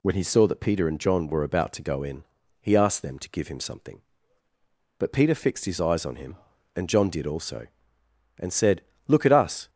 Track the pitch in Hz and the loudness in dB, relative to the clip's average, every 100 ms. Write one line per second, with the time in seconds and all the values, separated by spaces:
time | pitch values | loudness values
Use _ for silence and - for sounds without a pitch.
0 | 98 92 85 117 107 - - 101 82 78 | -2 -2 2 4 4 2 -2 0 0 0
1 | 98 92 78 78 71 90 - - 73 69 | 0 0 0 -2 0 -2 -2 -6 -6 -6
2 | 71 65 - _ _ _ - 104 101 - | -6 -10 -16 _ _ _ 2 4 4 0
3 | 71 67 - - 76 69 - - - - | -8 -12 -10 -8 -8 -8 -10 -12 -14 -20
4 | _ _ _ _ _ _ _ _ _ _ | _ _ _ _ _ _ _ _ _ _
5 | - - 151 156 - - - 87 82 85 | -4 2 2 2 -2 -2 -6 -2 0 0
6 | 71 62 65 - _ _ _ - 90 107 | -2 -10 -14 -16 _ _ _ -8 0 2
7 | 98 80 73 78 - 58 58 _ _ _ | 2 -2 -6 -6 -8 -12 -16 _ _ _
8 | _ _ _ - 92 - 107 92 _ _ | _ _ _ -10 -6 2 4 2 _ _
9 | - 147 139 143 104 - - | 2 4 6 6 4 -6 -14